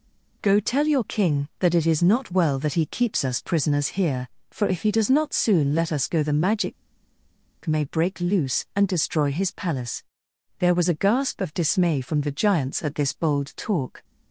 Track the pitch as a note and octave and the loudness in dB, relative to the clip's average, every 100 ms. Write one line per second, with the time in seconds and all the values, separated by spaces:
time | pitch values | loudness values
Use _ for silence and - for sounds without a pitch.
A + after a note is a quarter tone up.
0 | _ _ _ _ G3+ G3+ - C4+ D4+ D4 | _ _ _ _ 2 2 2 0 2 0
1 | - - F3+ C#3+ C#3+ _ F3+ E3+ D#3+ D#3 | -2 0 2 0 -2 _ 0 2 2 2
2 | F3 A#3+ - F#3 D#3+ C3+ D3 E3+ D#3 - | 4 2 0 0 2 0 0 0 -2 -2
3 | A#3+ - C3 A#2+ - E3 D3+ C#3+ C#3+ - | -2 0 -2 -4 -2 -2 0 0 -2 -2
4 | F3 B2+ C3 - _ - G3+ F#3 G#3+ G#3+ | 0 -2 -6 -14 _ -4 -2 0 0 0
5 | G#3 C#4 D4+ - - F3+ C#3 D#3 E3+ D3 | 2 2 2 -2 2 2 2 0 0 -2
6 | - E3 D3 D3 F3 A3 - - _ _ | -2 -2 0 0 0 0 -4 -8 _ _
7 | _ _ _ _ _ _ - D#3 D3 D#3+ | _ _ _ _ _ _ -2 -2 0 0
8 | F3 - F3 G3+ C3+ - - - G3 F3 | -2 -2 0 0 0 -4 -4 -2 0 0
9 | - D#3+ C#3+ C#3 F#3+ - F#3 C3+ B2 - | 0 0 0 0 -4 -4 -4 -4 -4 -10
10 | _ _ _ _ _ _ F3+ F3 E3+ D#3 | _ _ _ _ _ _ 0 2 0 2
11 | G3 B3 C4+ - F3+ - D#3+ - F3 C#3+ | 2 2 -2 -4 -6 -2 0 2 2 0
12 | B2+ D3+ C#3+ C#3 G#3 F3 C3 - D3+ - | 0 -2 -2 0 2 2 0 -4 -4 -2
13 | C#3+ - D#3+ C#3+ C#3 - - F#3 C3 - | -2 0 0 0 -2 -8 -4 -2 -4 -10
14 | _ _ _ | _ _ _